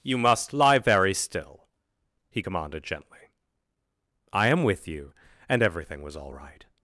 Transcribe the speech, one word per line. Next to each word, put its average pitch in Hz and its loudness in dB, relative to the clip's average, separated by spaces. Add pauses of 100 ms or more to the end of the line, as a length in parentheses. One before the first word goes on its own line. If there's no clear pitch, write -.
"You 131 -2
must 120 2
lie 139 6
very 98 4
still," - -10 (600)
he 110 -6
commanded 78 -8
gently. - -14 (1000)
"I 104 2
am 165 2
with 98 -2
you 73 -12 (340)
and 123 0
everything 82 -4
was 76 -14
all 71 -14
right. 69 -20 (200)